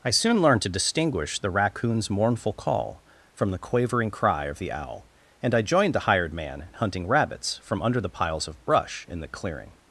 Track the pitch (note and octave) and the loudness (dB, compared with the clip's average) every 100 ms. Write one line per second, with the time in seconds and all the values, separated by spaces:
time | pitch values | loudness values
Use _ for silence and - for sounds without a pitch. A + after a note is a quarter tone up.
0 | C3 - A3+ A#3 D#3+ A#2 G2+ F#2 - - | 2 2 4 6 6 6 2 0 0 2
1 | D#3+ G2 D2 - G2+ F#2+ G2+ - A#2 A2+ | 0 0 -2 -4 0 2 2 2 0 0
2 | G#2 G2+ A2 A#2 A2 - - B2 A1 - | 0 2 2 2 -2 -4 -2 -2 -2 -10
3 | _ - - - G#2 F#2 - B2 A#2+ A#2+ | _ -20 -20 -2 -2 -2 0 0 2 0
4 | A2 - G#2+ D2+ D2 - E2 C2 C2+ - | -2 2 2 2 -4 -6 -6 -6 -8 -12
5 | - _ _ _ B2 A#2 G#2+ F3 G3+ G#2+ | -16 _ _ _ 0 2 2 2 2 2
6 | - G2 E2+ D#2+ D2 C#2 E2 - G#2+ F#2 | 4 2 2 -4 -8 -10 -14 -4 -4 -2
7 | F2 C#3+ C3+ - - - - G2+ A#2 B2 | 0 0 0 -4 -8 -10 -6 -2 0 -2
8 | F#2 - F2 D#2+ D#2+ D#2 - D3 - - | -4 -4 -4 -2 -6 -8 0 0 0 -12
9 | - E2+ - - G2 C#2+ G1+ - _ | -10 -10 -10 -8 -6 -8 -12 -20 _